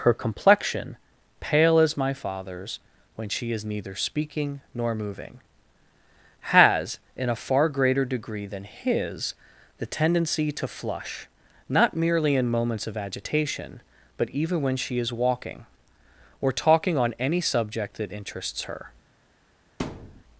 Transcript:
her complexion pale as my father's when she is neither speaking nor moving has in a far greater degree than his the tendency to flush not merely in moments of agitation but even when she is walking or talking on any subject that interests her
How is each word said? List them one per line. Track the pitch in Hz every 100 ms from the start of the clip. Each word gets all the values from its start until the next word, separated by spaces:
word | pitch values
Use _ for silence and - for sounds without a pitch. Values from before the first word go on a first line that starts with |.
her | 123
complexion | 120 117 - - 202 - 104 98 - _ _ _ _
pale | - 151 165 165
as | 156
my | 147 135
father's | 135 98 95 95 90 95 - _ _ _ -
when | 107
she | - 117
is | 113
neither | 107 104 98
speaking | 95 - 151 151 151 143 139 _
nor | 117 117
moving | 110 104 95 - - _ _ _ _ _ _ _ _ - _ -
has | 180 135 90 82 - _
in | - 127
a |
far | 117 - 135 156
greater | 135 131 131
degree | 127 127 - 104 101
than | 98
his | 101 - 254 165 87 87 - - - - - _
the | 117
tendency | - 160 170 165 - 151
to | 147 131
flush | - 113 85 - - - _ _ - -
not | 135 226 -
merely | 165 170 151 139
in | 123
moments | 117 117 110 -
of | 104
agitation | 101 101 - 151 151 - 73 117 _ _ _ -
but | 117
even | 139 160 180
when | 139 131
she | - 123
is | 117
walking | 117 123 123 - - - _ _ _ _ - - _
or | 135
talking | - - 160 - 156
on | 120 -
any | 131 175
subject | - 123 107 113 104 -
that | 101
interests | 104 101 - - -
her | - - - - _ _ _ _ _ _ _ _ - - - - -